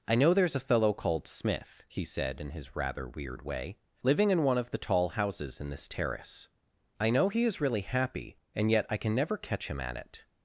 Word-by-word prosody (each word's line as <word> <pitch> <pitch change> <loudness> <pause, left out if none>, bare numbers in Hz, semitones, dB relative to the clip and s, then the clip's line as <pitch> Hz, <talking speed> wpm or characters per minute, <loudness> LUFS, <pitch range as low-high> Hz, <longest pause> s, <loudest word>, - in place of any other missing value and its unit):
"'I 115 - +4
know 145 +8 +7
there's 180 -5 +4
a 135 - 0
fellow 115 -5 +4
called 80 -7 -2
Smith,' - - -1
he - - -5
said 65 0 -1
in 75 -1 -7
his - - -11
rather 65 - -3
weird 65 0 -9
way, - - -6 0.2
'living 145 +11 +5
in 170 -5 +4
one 130 -2 +4
of 125 0 -1
the - - -3
tall 90 -4 +1
houses 100 - -2
in 75 - -6
this 70 -1 -1
terrace. - - -2 0.5
I 110 +1 +3
know 130 +11 +5
he 230 +4 +1
is 225 -8 +1
really 125 -8 +1
happy, 130 +5 -3 0.2
and 105 +1 +2
yet 110 -2 +4
I 105 - 0
can 110 +1 -1
never 145 - +1
catch 100 - -4
him 70 - -5
at 60 -1 -5
it. 65 - -12
110 Hz, 225 wpm, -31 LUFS, -, 0.5 s, know